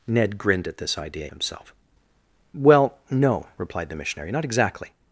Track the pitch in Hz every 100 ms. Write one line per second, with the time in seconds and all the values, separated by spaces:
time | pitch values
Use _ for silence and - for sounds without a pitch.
0 | - 117 104 101 101 92 87 - - -
1 | 78 80 73 - - - - _ _ _
2 | _ _ _ _ _ - 139 147 139 -
3 | _ 135 139 95 - - 87 90 82 78
4 | 73 - 78 135 151 113 101 - - _
5 | _